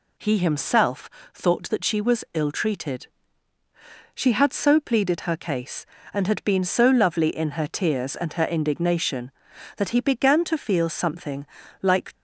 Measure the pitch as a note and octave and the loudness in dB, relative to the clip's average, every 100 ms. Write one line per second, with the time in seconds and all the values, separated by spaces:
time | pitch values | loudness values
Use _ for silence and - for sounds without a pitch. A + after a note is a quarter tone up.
0 | _ _ G#3 G#3+ E3+ D3 - A#3 C#3+ B2+ | _ _ 0 2 2 0 2 2 2 -2
1 | - - - - F3+ - F3+ - - G#3 | -16 -20 -20 -2 0 0 -2 -4 -2 -2
2 | G#3 A#3+ - D#3+ D3 - A3 G3 - B2+ | 0 -2 -2 -2 -2 -2 -4 -2 -6 -8
3 | - _ _ _ _ _ _ _ - - | -10 _ _ _ _ _ _ _ -20 -20
4 | - - B3+ G#3+ C#4 - D4 D4+ - A3+ | -20 -2 0 4 2 2 4 4 4 0
5 | F#3 E3+ - D#3+ - C3 - - - - | 0 -2 -2 -4 -2 -6 -6 -16 -18 -20
6 | - G#3 F#3 G#3 - F#3+ F3+ - B3 B3+ | -8 -2 0 0 0 0 0 2 4 4
7 | F#3+ E3 D#3 - D#3 E3 D3+ - F3 C3+ | 2 2 -2 0 -4 -2 -4 -2 0 0
8 | B2 - D#3+ - D#3+ E3 D3+ D3 E3+ F3 | -2 -4 -6 -2 0 0 0 0 0 0
9 | - B2+ B2 _ _ - - - G3+ A#3+ | -2 -6 -8 _ _ -20 -20 -6 -2 0
10 | C#4 C4 C4+ D#4 E4+ D#4 - F3+ E3 - | 0 2 4 4 2 -4 0 0 0 -2
11 | E3+ E3+ D3+ C#3 C#3+ - - - F#3+ F#3 | -4 -4 -8 -8 -10 -18 -20 -4 0 0
12 | - - | -2 -20